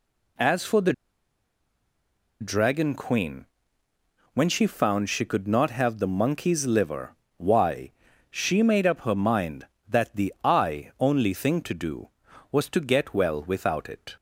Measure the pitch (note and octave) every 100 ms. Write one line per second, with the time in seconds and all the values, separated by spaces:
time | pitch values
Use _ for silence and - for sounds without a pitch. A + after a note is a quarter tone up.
0 | _ _ _ - B2+ F3 - A3 F2+ -
1 | _ _ _ _ _ _ _ _ _ _
2 | _ _ _ _ G2 G2 A2 C#3+ D#3 B2
3 | - A#2+ E2 C2+ - _ _ _ _ _
4 | _ _ _ - E3+ - G#3 - A2+ G2+
5 | G2+ - A#2 G#2+ G2 A2+ D3+ A#2+ B2 A2
6 | G2 F#2 A#2+ D3 F3+ E3 C3+ A2 E2 C#2+
7 | B1+ _ _ _ E2+ A2+ F2 C2 C2 _
8 | _ _ _ - - F#3 A3+ G#3 F3+ -
9 | A#2+ G2+ G#2 A2+ E2+ C#2 - _ - A#2
10 | A2 G#2 G2 - C#3 E3 F2+ D2+ C#2+ _
11 | C3 C#3+ G#2 F2+ C#3 E3+ - E2+ E2 C2
12 | - _ _ - _ C#3 - F#3 C3+ B2+
13 | - G2 F2 D2+ E2 F#2 G2 D2+ - -
14 | - -